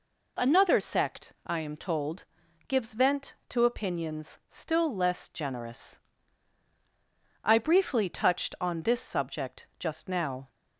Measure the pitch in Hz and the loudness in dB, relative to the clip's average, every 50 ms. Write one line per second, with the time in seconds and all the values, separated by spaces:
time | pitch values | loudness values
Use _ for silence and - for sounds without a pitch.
0 | _ _ _ _ _ _ _ - 254 254 311 370 392 381 285 208 - - - 190 | _ _ _ _ _ _ _ 0 2 4 6 6 6 6 4 2 2 0 0 0
1 | 151 135 _ - - - _ _ _ - 170 160 156 151 151 - - - 165 151 | 0 0 _ -12 -18 -18 _ _ _ -4 -4 -2 -2 -4 -6 -6 -4 -2 -2 0
2 | 143 147 170 - - _ _ _ _ _ _ _ _ _ 269 262 226 - - 220 | 0 -2 -4 -8 -12 _ _ _ _ _ _ _ _ _ -2 -2 -2 -2 0 2
3 | 254 269 285 277 - - - _ _ _ - 240 240 240 240 - 220 185 175 170 | 2 2 2 0 -4 -10 -18 _ _ _ 0 2 2 2 2 0 -4 -2 -2 -2
4 | 165 160 156 156 151 - - - _ _ - - - - 320 339 330 311 226 185 | -2 -4 -4 -6 -8 -10 -14 -18 _ _ -16 -16 -4 0 2 2 2 2 0 2
5 | 180 180 180 - - - _ - 160 135 131 123 120 117 120 - - - - _ | 0 0 0 -2 -10 -14 _ -4 -4 -4 -2 -4 -6 -8 -10 -10 -14 -16 -16 _
6 | _ _ _ _ _ _ _ _ _ _ _ _ _ _ _ _ _ _ _ _ | _ _ _ _ _ _ _ _ _ _ _ _ _ _ _ _ _ _ _ _
7 | _ _ _ _ _ _ _ _ - - 220 226 226 302 330 381 370 - - 233 | _ _ _ _ _ _ _ _ 2 4 4 4 4 4 4 4 4 4 0 0
8 | 208 175 - - - 190 175 - - - - - 180 180 170 165 160 226 240 233 | 0 0 -2 2 2 2 2 2 -4 -6 -4 -4 -2 -2 -2 -2 0 0 0 0
9 | - - - 160 135 - - 156 135 123 _ - - _ _ _ - 165 147 - | -2 -4 -2 -2 -2 -2 -4 -6 -6 -6 _ -14 -20 _ _ _ -4 -4 -4 -4
10 | - - 185 180 165 139 131 131 135 _ _ _ _ _ _ | -8 -4 -2 -2 -2 -2 -4 -6 -10 _ _ _ _ _ _